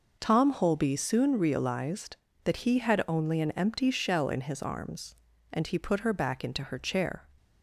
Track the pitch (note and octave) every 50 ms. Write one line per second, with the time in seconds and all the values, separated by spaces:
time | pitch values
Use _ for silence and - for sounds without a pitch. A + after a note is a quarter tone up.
0 | _ _ _ _ - - A3 A#3 C4+ C#4+ C4 - F#3+ E3+ D#3 D#3 - C3+ C#3 C#3+
1 | - - - A3+ C4 C#4+ C#4 A3 E3+ D#3 C3+ - B2+ B2+ A#2+ B2 B2+ C#3+ F3+ A3
2 | - - - _ _ _ _ _ _ - B3 - - A#3+ B3 B3+ A#3 A#3 G#3+ G3+
3 | - - E3 D#3+ D#3+ D#3 E3 D#3+ D#3 D#3 - - F3+ A3 A3 - C4 C4 C4 -
4 | - - F#3 D#3+ C#3 - - C3 C3 D3 C#3 - - - - - - - E3 -
5 | - - - - _ _ _ _ _ _ - - D#3+ - - E3 - - G3+ G3+
6 | - A3+ G#3+ E3+ D3+ C3 C3 - - A#2+ C3 - C3+ - C3 B2+ - - - F#3
7 | F3 - - - - - - _ _ _ _ _